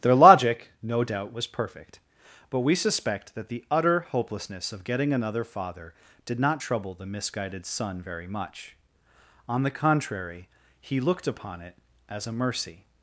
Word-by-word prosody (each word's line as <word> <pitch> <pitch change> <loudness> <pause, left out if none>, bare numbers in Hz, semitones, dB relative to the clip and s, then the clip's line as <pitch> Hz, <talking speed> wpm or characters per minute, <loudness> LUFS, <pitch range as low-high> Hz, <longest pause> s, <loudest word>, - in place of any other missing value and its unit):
Their 125 +1 +6
logic 125 -6 +10
no 115 +1 0
doubt 105 -3 -5
was 120 0 -4
perfect, - - -8 0.5
but 130 - -1
we 150 +7 +4
suspect 175 - -1
that 110 - -10
the 120 -1 -8
utter 170 +3 +4
hopelessness 105 -6 -4
of 105 -4 -13
getting 140 +5 0
another 115 -2 -1
father 90 -7 -10 0.3
did 120 0 -5
not 145 +3 +2
trouble 100 -9 -4
the 95 - -14
misguided 100 -2 -6
son 100 -6 -5
very 85 -1 -10
much. 95 -2 -9 0.7
On 120 +2 0
the 140 - +1
contrary, 105 - -1 0.3
he 135 - -3
looked 180 +4 0
upon 90 -9 -6
it 90 +1 -16 0.3
as 105 +2 -7
a 115 - -7
mercy. 115 -7 -3
115 Hz, 160 wpm, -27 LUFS, 95-125 Hz, 0.7 s, logic